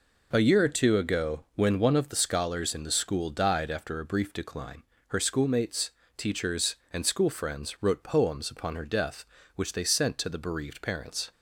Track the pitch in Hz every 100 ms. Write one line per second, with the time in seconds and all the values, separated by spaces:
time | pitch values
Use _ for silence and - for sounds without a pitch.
0 | _ _ _ 113 110 196 160 - 123 107
1 | 87 87 78 78 - - 101 98 117 147
2 | 143 - - 90 87 87 82 80 78 -
3 | - 95 82 73 98 85 78 78 - 80
4 | 78 101 101 - - - 65 - _ _
5 | _ 98 - 135 139 123 117 - - _
6 | _ - 107 98 90 85 - - _ 87
7 | 85 - 185 - 78 73 71 - 101 90
8 | - 160 98 73 - - 85 80 76 110
9 | 78 - - - - - 95 - 90 -
10 | 139 - - 82 85 80 73 - - 85
11 | - - - _